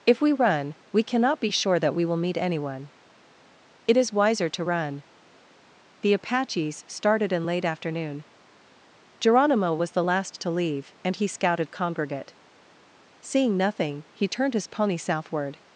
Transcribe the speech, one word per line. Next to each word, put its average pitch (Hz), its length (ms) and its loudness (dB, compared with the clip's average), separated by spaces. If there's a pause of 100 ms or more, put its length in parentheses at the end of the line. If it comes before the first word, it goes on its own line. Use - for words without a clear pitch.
If 240 160 4
we 302 140 2
run, 160 420 0 (160)
we 220 120 2
cannot 247 360 0
be 214 120 -2
sure 185 260 0
that 156 160 2
we 170 120 0
will 170 120 0
meet 175 200 -2
anyone. 147 520 -4 (960)
It 233 120 6
is 254 140 2
wiser 208 380 2
to 170 160 -4
run." 156 400 -2 (960)
The 202 120 4
Apaches 196 760 -2
started 208 460 0
in 165 140 -2
late 175 180 -2
afternoon. 160 600 -4 (960)
Geronimo 226 540 4
was 170 180 -2
the 175 120 0
last 185 380 -2
to 175 100 -2
leave, 165 420 -2 (100)
and 185 120 -2
he 208 120 -2
scouted 170 440 -2
congregate. 156 640 -6 (840)
Seeing 254 360 2
nothing, 160 540 -2
he - 160 -2
turned 262 260 -2
his 214 140 -2
pony 202 320 -2
southward. 156 600 -4 (160)